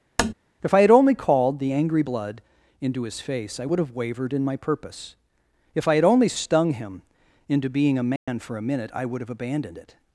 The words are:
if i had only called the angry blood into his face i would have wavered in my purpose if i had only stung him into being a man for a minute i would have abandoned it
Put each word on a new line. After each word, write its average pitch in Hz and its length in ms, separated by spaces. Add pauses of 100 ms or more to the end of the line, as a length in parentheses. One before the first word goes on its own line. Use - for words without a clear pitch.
(640)
if 170 120
i 196 60
had 202 100
only 269 240
called 135 440
the 135 140
angry 156 300
blood 117 400 (400)
into 131 240
his 107 160
face 123 400
i 127 60
would 160 140
have 147 140
wavered 120 400
in 139 120
my 135 120
purpose - 600 (580)
if 156 120
i 156 100
had 156 80
only 233 260
stung 160 440
him 101 280 (460)
into 135 200
being 139 300
a 123 60
man 123 360
for - 160
a 107 60
minute 120 300
i 131 140
would 123 140
have 117 100
abandoned 120 480
it - 180 (180)